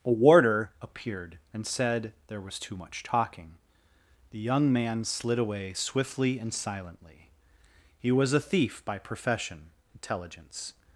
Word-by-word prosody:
A 125 - 0
warder 115 - +8
appeared 90 -6 -10 0.2
and 110 0 -7
said 115 -4 -1
there 105 -2 -9
was 95 0 -9
too 105 - -9
much 90 -3 -11
talking. 80 -1 -2 0.7
The 110 - -11
young 130 +5 +3
man 115 -2 0
slid 120 +1 -1
away 100 -5 -3
swiftly 130 +2 -1
and 115 0 -6
silently. 85 -6 -8 0.7
He 125 +6 0
was 135 +1 +4
a 150 - +5
thief 150 +6 0
by - - -5
profession, 80 +1 -4 0.2
intelligence. 90 -3 -9
110 Hz, 135 wpm, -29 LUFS, 95-125 Hz, 0.7 s, warder